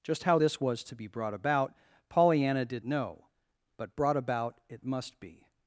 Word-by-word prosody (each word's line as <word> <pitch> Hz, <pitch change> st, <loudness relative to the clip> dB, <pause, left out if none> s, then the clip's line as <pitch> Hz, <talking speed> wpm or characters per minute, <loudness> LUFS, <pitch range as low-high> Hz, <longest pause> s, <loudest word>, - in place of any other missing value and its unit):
Just 160 Hz, 0 st, -3 dB
how 170 Hz, -3 st, +6 dB
this 155 Hz, -2 st, +3 dB
was 125 Hz, -3 st, -1 dB
to -, -, -13 dB
be 110 Hz, -3 st, -12 dB
brought 110 Hz, -1 st, -6 dB
about 140 Hz, +3 st, +1 dB, 0.3 s
Pollyanna 140 Hz, -6 st, +4 dB
did 120 Hz, -2 st, -8 dB
know; 135 Hz, -2 st, -4 dB, 0.5 s
but -, -, -10 dB
brought 145 Hz, 0 st, +2 dB
about 120 Hz, -3 st, -3 dB
it 115 Hz, -, -16 dB
must 130 Hz, 0 st, -6 dB
be. 90 Hz, -4 st, -20 dB
130 Hz, 180 wpm, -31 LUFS, 115-145 Hz, 0.5 s, how